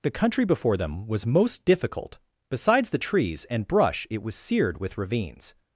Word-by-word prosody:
The -, -, 0 dB
country 235 Hz, +4 st, +1 dB
before 165 Hz, -, +1 dB
them 90 Hz, +1 st, -6 dB
was 110 Hz, 0 st, -3 dB
most 190 Hz, -, +2 dB
difficult. 185 Hz, 0 st, 0 dB, 0.3 s
Besides 230 Hz, +2 st, +3 dB
the -, -, -1 dB
trees 85 Hz, -, -1 dB
and 110 Hz, -4 st, -3 dB
brush -, -, +2 dB
it 110 Hz, -2 st, -6 dB
was 110 Hz, -1 st, -4 dB
seared 235 Hz, -3 st, +2 dB
with 95 Hz, 0 st, -8 dB
ravines. 100 Hz, -2 st, -3 dB
115 Hz, 175 wpm, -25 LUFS, -, 0.3 s, Besides